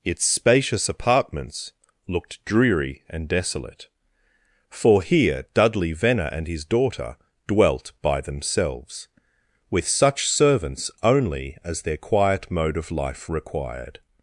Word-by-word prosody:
Its - - -1
spacious 120 -3 +3
apartments - - -1 0.4
looked - - -7
dreary 100 - +1
and 80 -1 -9
desolate; 90 +3 -4 0.8
for - - +4
here - - +2
Dudley 100 -8 +2
Venner 115 +9 +1
and 80 0 -7
his 80 -3 -7
daughter 115 - -1 0.3
dwelt 65 - +2
by 70 - 0
themselves, 70 -3 -4 0.6
with - - -1
such 140 0 +3
servants 135 - +2
only 105 - +1
as - - -6
their 75 - -4
quiet 95 +4 0
mode 80 -2 -2
of 80 0 -7
life 70 -5 -6
required. 65 -2 -8
85 Hz, 120 wpm, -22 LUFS, 70-115 Hz, 0.8 s, for